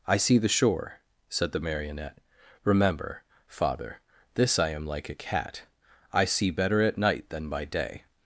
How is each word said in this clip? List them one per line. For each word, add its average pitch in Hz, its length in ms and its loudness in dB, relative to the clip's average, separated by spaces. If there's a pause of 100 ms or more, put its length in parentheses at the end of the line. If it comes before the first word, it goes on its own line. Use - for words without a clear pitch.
"I 101 100 4
see 123 200 4
the 110 100 4
shore," - 520 0 (300)
said 85 220 -2
the - 80 -2
Marionette. 76 580 -6 (460)
"Remember, 98 600 2 (240)
Father, 62 540 -4 (340)
this 123 220 2
I 82 120 2
am 76 160 -6
like 76 240 -6
a 76 60 -8
cat. - 480 -6 (480)
I 98 140 2
see 95 240 0
better 95 320 2
at 107 160 2
night 101 320 0
than 78 200 -8
by 73 160 -4
day." 73 380 -6 (220)